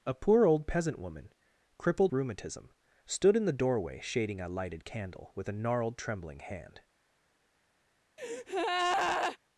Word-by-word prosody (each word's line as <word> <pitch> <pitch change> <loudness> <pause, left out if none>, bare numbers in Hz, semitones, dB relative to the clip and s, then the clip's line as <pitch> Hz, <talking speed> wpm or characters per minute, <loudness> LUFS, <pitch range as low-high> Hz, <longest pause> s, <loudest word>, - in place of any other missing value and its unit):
A 130 - -3
poor 215 - +6
old 155 -1 +4
peasant 170 -2 -2
woman, 80 -6 -13 0.5
crippled 175 +3 +2
rheumatism, 130 -5 -5 0.3
stood 200 +4 +5
in 225 -3 +2
the 170 - +3
doorway 130 -2 -1
shading 105 -5 -3
a 90 - -7
lighted 90 -2 -8
candle 95 -7 -11
with 95 +1 -9
a 105 0 -6
gnarled, 115 +1 -1
trembling 85 -10 -8
hand. - - -14
115 Hz, 125 wpm, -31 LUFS, 95-155 Hz, 0.5 s, poor